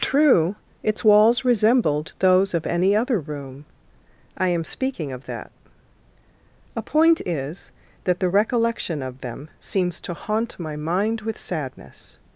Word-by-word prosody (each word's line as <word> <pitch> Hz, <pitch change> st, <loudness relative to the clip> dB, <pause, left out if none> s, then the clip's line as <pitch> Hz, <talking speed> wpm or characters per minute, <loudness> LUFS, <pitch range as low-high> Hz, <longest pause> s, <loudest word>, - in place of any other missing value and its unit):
True, 255 Hz, -, +4 dB, 0.3 s
its 215 Hz, +1 st, -2 dB
walls 215 Hz, +4 st, +6 dB
resembled 215 Hz, -, +2 dB
those 185 Hz, 0 st, +4 dB
of 165 Hz, -, -1 dB
any 185 Hz, +4 st, +2 dB
other 230 Hz, 0 st, +2 dB
room 140 Hz, -2 st, -8 dB, 0.7 s
I 185 Hz, -, +1 dB
am 170 Hz, -2 st, +1 dB
speaking 175 Hz, -, -4 dB
of 130 Hz, +1 st, -8 dB
that; -, -, -7 dB, 1.3 s
a -, -, -2 dB
point 325 Hz, +2 st, +4 dB
is 155 Hz, 0 st, -5 dB, 0.3 s
that 180 Hz, 0 st, 0 dB
the 185 Hz, -, +2 dB
recollection 215 Hz, -, +1 dB
of 130 Hz, 0 st, -7 dB
them 130 Hz, +5 st, -8 dB
seems 180 Hz, -3 st, -2 dB
to 175 Hz, -, -6 dB
haunt 220 Hz, +5 st, -3 dB
my 155 Hz, -3 st, -5 dB
mind 195 Hz, +9 st, -1 dB
with 225 Hz, 0 st, -4 dB
sadness. 150 Hz, -7 st, -7 dB
185 Hz, 140 wpm, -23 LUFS, 155-220 Hz, 1.3 s, walls